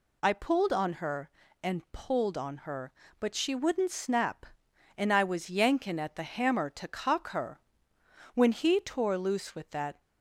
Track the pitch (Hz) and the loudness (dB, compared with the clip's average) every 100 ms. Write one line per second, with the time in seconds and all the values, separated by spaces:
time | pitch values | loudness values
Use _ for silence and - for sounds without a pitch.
0 | _ _ 202 202 - 339 392 - 190 160 | _ _ 0 0 0 2 2 2 -2 -2
1 | 156 143 147 _ _ _ 185 180 - - | -4 -4 -8 _ _ _ -4 -4 -6 -16
2 | - 254 214 160 139 143 - 139 131 _ | -2 0 0 -2 -6 -8 -8 -8 -8 _
3 | - _ 214 - - 262 311 349 370 - | -20 _ -6 -4 -2 0 0 2 -2 -2
4 | - 240 185 - - - _ _ _ - | 0 2 0 -4 -18 -20 _ _ _ -4
5 | 208 202 190 180 175 185 233 269 196 165 | 2 4 4 -2 -4 2 4 4 0 -4
6 | 151 - 160 - 254 240 143 - - - | -4 -6 -8 0 2 2 -2 -6 -12 -4
7 | - 320 - 180 117 - _ _ _ _ | 0 0 -2 -4 -4 -10 _ _ _ _
8 | _ - - - 240 220 320 381 - - | _ -20 -6 4 4 6 4 2 0 -2
9 | 214 185 190 196 - 165 - 151 147 - | 0 0 0 -2 -4 -12 -8 -6 -6 -8
10 | _ _ | _ _